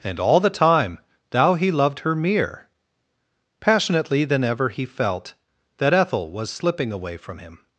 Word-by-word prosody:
And 95 Hz, -4 st, -7 dB
all 155 Hz, +9 st, +5 dB
the 205 Hz, +2 st, +2 dB
time, 160 Hz, -, +2 dB, 0.3 s
thou 180 Hz, +3 st, +4 dB
he 185 Hz, +2 st, 0 dB
loved 140 Hz, -2 st, 0 dB
her 160 Hz, 0 st, -1 dB
mere 180 Hz, +6 st, -2 dB, 0.9 s
passionately 165 Hz, -9 st, +2 dB
than 140 Hz, -3 st, 0 dB
ever, 120 Hz, +2 st, -1 dB
he 130 Hz, -, -7 dB
felt 100 Hz, -8 st, -5 dB, 0.4 s
that 140 Hz, +4 st, +2 dB
Ethel 185 Hz, -, +1 dB
was 110 Hz, +4 st, -7 dB
slipping 170 Hz, -9 st, -3 dB
away 90 Hz, -3 st, -9 dB
from -, -, -15 dB
him. -, -, -19 dB
145 Hz, 160 wpm, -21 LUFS, 115-175 Hz, 0.9 s, all